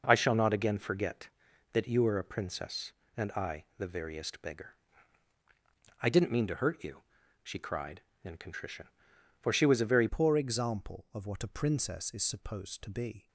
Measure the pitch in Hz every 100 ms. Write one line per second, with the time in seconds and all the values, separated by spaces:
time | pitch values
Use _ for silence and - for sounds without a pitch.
0 | - 117 135 113 110 107 107 104 - 98
1 | 101 - - _ _ _ _ 113 117 120
2 | 113 101 - - 92 - - - - _
3 | _ - 104 104 92 78 - _ 95 87
4 | 80 78 78 - 85 78 80 _ _ _
5 | _ _ _ _ _ _ _ _ - _
6 | 120 165 175 120 101 85 139 - 78 67
7 | _ _ _ _ - - - 78 71 76
8 | _ _ 95 82 - - - - - _
9 | _ _ _ _ 127 - 151 123 110 123
10 | 117 - 160 151 139 113 120 107 - -
11 | - 110 98 98 107 - 147 147 - 85
12 | - 104 - 104 - 104 95 - - 101
13 | 120 101 _